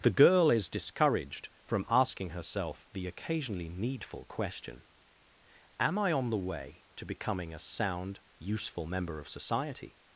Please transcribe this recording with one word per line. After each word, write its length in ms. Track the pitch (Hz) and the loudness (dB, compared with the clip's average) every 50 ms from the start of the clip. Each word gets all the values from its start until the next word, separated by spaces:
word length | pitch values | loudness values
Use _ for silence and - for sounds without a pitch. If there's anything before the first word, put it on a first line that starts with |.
The 220 | - 117 95 - 139 | 4 4 8 10 8
girl 260 | 170 185 185 170 151 | 10 10 8 6 6
is 180 | 120 113 101 | 6 4 2
discouraged 800 | - - 104 - - - - 156 147 123 90 69 69 - - - - - - - | 0 -4 -4 -6 -6 2 2 4 4 4 2 -2 -4 -10 -12 -12 -14 -18 -20 -4
from 180 | - 117 98 - | -2 -2 -2 2
asking 440 | - 117 127 131 - - - 98 87 | 4 4 4 4 4 0 -6 -6 -4
herself 560 | 80 87 85 - - 101 90 80 73 - - - | -4 -4 -4 -2 -2 -2 -2 -2 -6 -8 -14 -8
the 140 | - 98 90 | -6 -6 -6
occasionally 640 | 90 - - - - 165 160 139 120 101 90 85 82 | -4 -6 -8 -4 -2 -2 -2 -2 -2 -4 -4 -4 -6
needful 560 | 85 90 104 127 135 113 - - - 67 65 | -4 -2 -2 -2 -2 -6 -8 -10 -10 -12 -12
question: 560 | - - - 104 87 - - - - 60 60 - _ _ _ _ _ _ _ _ _ _ _ _ - - - - - - - | -10 -4 -4 -4 -2 -4 -8 -10 -10 -14 -14 -18 _ _ _ _ _ _ _ _ _ _ _ _ -20 -20 -20 -20 -20 -2 0
Am 200 | 113 139 175 208 | 0 2 2 2
I 120 | 208 185 | 2 2
on 200 | 160 139 127 120 | 2 2 2 0
the 80 | 110 101 | 0 0
way 460 | 90 92 85 73 67 69 - - _ _ _ | 0 -2 -4 -4 -6 -10 -14 -18 _ _ _
to 100 | - - | -12 -8
becoming 480 | 85 98 - - 120 101 92 87 82 80 | -8 -8 -4 -2 -2 -2 -2 -2 -6 -8
a 60 | 78 | -8
sound, 600 | - - - - 110 98 90 87 92 95 98 - _ _ _ _ | -8 -6 -2 0 0 0 0 -2 -4 -6 -8 -10 _ _ _ _
useful 480 | 80 95 107 107 - - - 87 80 | -4 -4 -2 -2 -4 -6 -6 -6 -4
member 320 | 82 90 92 92 82 78 76 | -2 -2 -2 -2 -2 -4 -8
of 100 | 73 - | -8 -10
society? 680 | - - - - 117 123 147 156 - - - - - _ _ _ _ | -6 -4 -2 -2 0 -2 -2 -4 -6 -10 -12 -14 -16 _ _ _ _